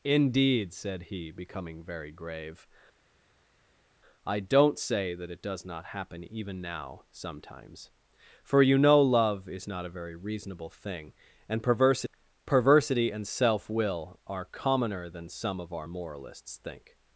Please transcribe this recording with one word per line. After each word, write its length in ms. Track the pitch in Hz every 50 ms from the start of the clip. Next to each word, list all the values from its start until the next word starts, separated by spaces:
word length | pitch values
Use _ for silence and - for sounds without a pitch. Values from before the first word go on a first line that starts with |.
| _
Indeed," 680 | 143 143 151 147 135 117 131 135 135 131 117 101 87 -
said 300 | - - 101 95 87 85
he, 260 | - 101 90 82 80
becoming 540 | 78 - 90 - - 101 90 82 80 80 82
very 280 | 85 87 82 76 76
grave, 560 | 78 85 82 82 80 80 78 78 82 - - _ _ _ _ _ _ _ _ _ _ _ _ _ _ _ _ _ _ _ _ _ _ _ _ _ _ _ _ _ _ _ _
"I 140 | - 104 107
don't 400 | 98 98 135 135 147 147 - -
say 340 | - - 120 101 95 90 87
that 160 | 87 87 85
it 140 | 87 - -
does 200 | 101 95 90 -
not 300 | 92 85 82 87 - -
happen 300 | 101 92 _ 92 87 87
even 360 | - 110 113 104 101 95 92
now, 440 | 90 87 85 80 73 65 69 - _ _
sometimes. 800 | _ - - 87 78 73 - - - 64 53 50 - - - _ _ _ _ _ _ _ _ - - _
For 220 | _ - - 139 139
you 160 | 131 135 139
know 200 | 143 147 147 147
love 480 | 143 131 123 117 113 107 104 98 92
is 200 | 95 85 92 -
not 180 | 104 98 90 87
a 100 | 87 87
very 200 | 90 85 85 82
reasonable 540 | 85 92 104 107 104 - 98 95 82 82 80
thing, 440 | - _ _ 104 92 85 78 76 _ _ _ _ _ _ _
and 140 | - 110 113
perversity 500 | - 123 120 110 131 131 135 - - - _ _ _ _ _ _ _
perversity 680 | - 143 131 110 131 147 151 - - 131 120 117 113
and 160 | 95 110 104
self 420 | - - - 123 117 110 101 - -
will 500 | 110 113 110 101 92 85 78 90 87 _ _
are 200 | - 98 92 90
commoner 600 | _ - - - 139 135 131 120 110 101 90 87
than 220 | 87 85 87 85 82
some 300 | - - - 104 95 90
of 120 | 87 82
our 160 | 87 82 80
moralists 680 | 85 87 90 87 80 73 71 67 60 57 - _ - -
think." 400 | - _ - 71 64 _ - _ _ _ _ _